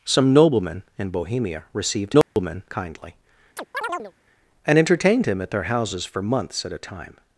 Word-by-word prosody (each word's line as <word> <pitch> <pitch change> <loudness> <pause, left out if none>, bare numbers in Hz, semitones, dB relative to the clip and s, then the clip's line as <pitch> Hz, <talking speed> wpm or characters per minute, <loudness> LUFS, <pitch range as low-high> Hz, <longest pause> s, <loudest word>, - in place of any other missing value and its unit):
Some 135 -2 +4
noblemen 110 - +5
in 100 -3 -6
Bohemia 90 -3 -5
received 100 +5 -3
noblemen 95 - +2
kindly, - - -10 1.5
and 155 -1 +6
entertained 185 +8 +4
him 95 - -1
at 95 - -8
their 105 -2 -3
houses 110 -7 -2
for 95 - -7
months 115 -2 -3
at - - -9
a - - -9
time. - - -14
110 Hz, 145 wpm, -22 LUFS, 95-145 Hz, 1.5 s, and